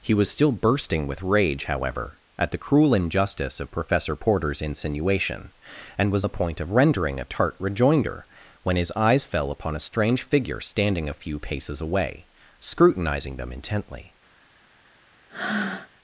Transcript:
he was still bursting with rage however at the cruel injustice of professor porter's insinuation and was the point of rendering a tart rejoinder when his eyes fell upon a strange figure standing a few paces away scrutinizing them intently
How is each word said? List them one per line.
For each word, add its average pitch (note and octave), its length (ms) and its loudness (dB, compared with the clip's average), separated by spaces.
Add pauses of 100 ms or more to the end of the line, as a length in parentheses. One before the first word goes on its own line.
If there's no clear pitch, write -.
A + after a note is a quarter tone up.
he G#2+ 140 2
was G2+ 160 4
still D3 200 4
bursting G2 540 0
with C#2 160 -6
rage F#2 440 2
however B1+ 540 -6 (200)
at E2+ 100 0
the - 80 -4
cruel C#3+ 380 4
injustice F2 640 -2
of C#2 100 -6
professor D#2+ 460 -2
porter's D#2+ 460 0
insinuation D2+ 920 -2 (420)
and G2+ 160 2
was G2 140 2
the G2 80 2
point E2+ 320 -2
of D#2+ 100 -4
rendering G2 480 2
a C2 60 -6
tart - 340 -2
rejoinder G2+ 640 2 (380)
when F2+ 140 2
his F2 180 0
eyes A2+ 300 4
fell C#2+ 260 -2
upon D2+ 240 -6
a D2+ 80 0
strange A2+ 400 0
figure F#2 380 -2
standing F#2+ 480 0
a C#2+ 40 -6
few D2+ 240 -8
paces D2 440 -4
away E2 460 -2 (340)
scrutinizing D#2 760 2
them B1+ 160 -8
intently C2+ 640 -8 (1900)